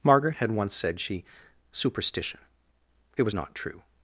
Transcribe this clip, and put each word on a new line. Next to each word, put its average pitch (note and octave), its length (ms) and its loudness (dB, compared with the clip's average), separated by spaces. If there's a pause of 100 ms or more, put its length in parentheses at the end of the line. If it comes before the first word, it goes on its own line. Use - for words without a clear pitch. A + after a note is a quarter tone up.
Margaret C#3+ 340 6
had A2+ 160 -2
once G#2 220 0
said E2+ 280 -4
she F#2 240 -6 (480)
"superstition." - 680 -2 (760)
It C3+ 60 2
was G#2+ 140 2
not F2+ 220 -6
true. - 300 -10 (200)